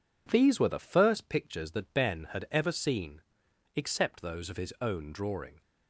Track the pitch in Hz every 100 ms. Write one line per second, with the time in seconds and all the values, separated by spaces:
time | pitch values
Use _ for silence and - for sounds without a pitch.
0 | _ _ - 226 277 247 110 - - 170
1 | 214 214 - - - 85 80 - 90 139
2 | 123 82 78 98 92 147 165 160 - 117
3 | 78 73 _ _ _ _ _ - 143 -
4 | 165 - 85 85 87 95 92 - 120 92
5 | 73 76 101 95 65 - _ _